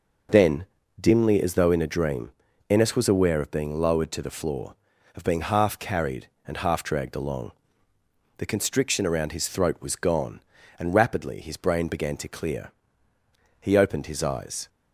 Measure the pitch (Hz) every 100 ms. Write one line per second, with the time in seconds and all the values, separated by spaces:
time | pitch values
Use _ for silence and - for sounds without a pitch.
0 | _ _ - 104 87 73 90 _ _ -
1 | 87 117 110 104 90 92 87 87 80 87
2 | 78 65 58 _ _ _ _ 104 113 -
3 | 113 95 90 78 71 76 76 76 82 82
4 | 80 - 69 - 80 67 50 - _ _
5 | _ - 87 82 85 104 104 - - 92
6 | 76 62 - _ - 76 92 82 - 73
7 | 65 67 69 65 60 _ _ _ _ _
8 | _ _ _ - - 104 - 131 127 -
9 | 92 82 78 80 - - 87 - 71 -
10 | 90 82 62 50 _ _ - - 85 98
11 | 117 82 71 53 80 76 90 85 85 82
12 | 76 73 - - 85 62 - _ _ _
13 | _ _ _ _ _ _ - 98 98 78
14 | 69 71 76 64 50 - - _ _